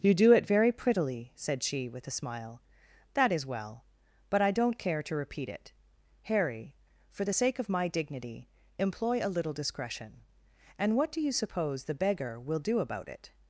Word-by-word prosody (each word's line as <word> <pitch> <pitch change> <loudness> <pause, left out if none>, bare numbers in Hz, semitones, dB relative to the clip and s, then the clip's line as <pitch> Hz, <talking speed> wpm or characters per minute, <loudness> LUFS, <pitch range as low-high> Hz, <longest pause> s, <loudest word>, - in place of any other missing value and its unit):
"You 200 0 +7
do 225 +6 +10
it 235 - +6
very 215 +3 +6
prettily," 140 - -1
said 140 -4 -3
she, 135 -3 -1
with 125 +2 -12
a - - -7
smile. 120 -1 -6 0.5
"That 265 -3 +5
is 160 -6 0
well, 115 -3 -8 0.5
but 200 0 +4
I 200 - +6
don't 235 +3 +2
care 160 -6 -1
to 155 - -5
repeat 145 -2 -5
it. - - -12 0.5
Harry, 150 - -1 0.3
for 200 - -5
the 200 0 0
sake 250 +5 +3
of 250 -4 -3
my 180 -2 +1
dignity, 135 -8 -6 0.3
employ 225 +6 0
a - - 0
little 170 -4 -2
discretion. 120 -5 -6 0.6
And 210 +5 +2
what 310 +2 +1
do 320 - -2
you 290 -2 +1
suppose 165 - -2
the 155 - -4
beggar 140 -9 -1
will 155 +6 -3
do 225 +9 +1
about - - -5
it?" - - -14
170 Hz, 185 wpm, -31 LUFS, 130-215 Hz, 0.6 s, do